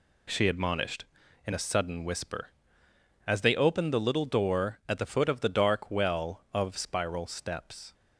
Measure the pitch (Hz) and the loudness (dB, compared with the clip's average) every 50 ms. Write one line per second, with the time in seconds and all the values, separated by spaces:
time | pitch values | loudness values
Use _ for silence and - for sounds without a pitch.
0 | _ _ _ _ _ - - - 110 95 85 87 92 87 87 80 - - - - | _ _ _ _ _ -8 0 4 4 4 4 2 0 0 0 0 -2 -4 -6 -12
1 | - _ _ _ - - _ _ _ - 98 87 - - - 104 95 85 85 85 | -12 _ _ _ -20 -20 _ _ _ -6 -6 -4 -4 0 0 0 2 0 -4 -6
2 | 82 85 87 - - _ - - - - _ _ _ _ _ _ _ _ _ _ | -4 -4 -4 -4 -4 _ -8 -10 -10 -12 _ _ _ _ _ _ _ _ _ _
3 | _ _ _ _ _ - 104 98 101 120 120 - 139 160 165 - 170 156 139 117 | _ _ _ _ _ -2 -2 4 4 4 4 6 4 4 4 2 -2 2 0 2
4 | 107 120 127 156 156 135 - 113 101 95 92 92 92 107 104 _ _ - 104 - | 2 2 0 0 -2 2 2 2 2 4 2 2 0 -2 -4 _ _ -6 -4 -4
5 | 101 - - 135 147 156 139 120 - 110 90 107 101 101 104 104 - - 104 101 | -4 -2 0 0 2 2 0 0 -2 0 4 4 4 4 4 0 -2 -4 -2 0
6 | 101 92 85 82 80 82 92 - _ _ - 104 98 95 95 - - - - 92 | 2 2 2 0 -2 -6 -8 -12 _ _ -2 0 0 0 -2 -8 -8 -4 -2 -2
7 | 87 85 87 87 85 - - - _ 90 85 71 _ _ - - - - _ _ | -2 -2 -4 -6 -6 -8 -12 -10 _ -6 -6 -6 _ _ -18 -18 -18 -20 _ _
8 | _ _ _ | _ _ _